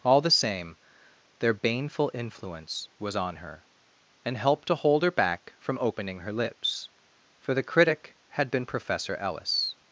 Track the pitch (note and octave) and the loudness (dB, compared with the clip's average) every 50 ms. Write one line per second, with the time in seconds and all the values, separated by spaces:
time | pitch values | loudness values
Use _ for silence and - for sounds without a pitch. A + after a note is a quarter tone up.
0 | - B2 C3 C#3+ D3 E3 D3+ - - A2+ G2 F#2 E2+ E2 E2 _ _ _ _ - | 6 6 6 6 6 4 2 4 2 0 -2 -4 -8 -10 -14 _ _ _ _ -20
1 | - - _ _ _ _ _ _ - A#2 A2+ G2+ - A#2 A#2 B2+ C#3+ C#3+ - - | -20 -20 _ _ _ _ _ _ 2 2 2 2 0 0 0 0 -4 -4 0 0
2 | D3 C3+ - A#2+ A#2+ A2+ - - - F#2+ E2+ D#2+ D#2+ - - - - - _ _ | 0 0 0 -6 -8 -8 -8 -10 -10 -10 -10 -10 -10 -10 -10 -10 -12 -14 _ _
3 | G#2+ G#2 G2 G#2 F#2 F2+ E2+ D#2+ F2+ D#2 D#2 D#2+ _ _ _ _ _ _ _ _ | -8 -4 -2 -2 -2 -4 -6 -10 -12 -14 -14 -16 _ _ _ _ _ _ _ _
4 | _ _ _ _ _ A#2+ B2 A2+ A2 C#3 D3 D3+ - - E3+ D3 - D3+ D3 D3+ | _ _ _ _ _ -6 -6 0 2 2 2 2 2 -2 -2 2 4 4 4 6
5 | E3+ F3+ - - G2+ F2 F2 - _ - - _ - - C3 - B2+ A2+ - - | 4 2 2 4 2 2 2 -2 _ -20 -20 _ -6 -4 -2 0 0 0 0 -2
6 | G2+ F#2+ F#2 F2+ F2 G#2 G#2 A2+ A#2 - - _ - - - - - - _ _ | -6 -6 -8 -8 -8 -6 -2 -2 -2 -4 -4 _ -6 -6 -6 -6 -12 -14 _ _
7 | _ _ _ _ _ _ _ _ - - C3 C3 C3+ - - E3 E3+ E3 D#3+ - | _ _ _ _ _ _ _ _ -4 -2 -2 -2 -2 2 4 6 6 6 4 -2
8 | - - _ _ _ _ - - C#3+ B2+ C#3 B2+ B2+ - - A#2+ - - F#2+ F2 | -6 -20 _ _ _ _ -2 -2 -2 0 0 -2 -2 -2 -6 -6 -2 -2 -4 -4
9 | - - F#2+ E2+ G2 F#2+ E2 - - - - - - - - _ _ _ | -2 -6 -6 -4 -4 -6 -6 -6 -6 -4 -4 -2 -4 -4 -8 _ _ _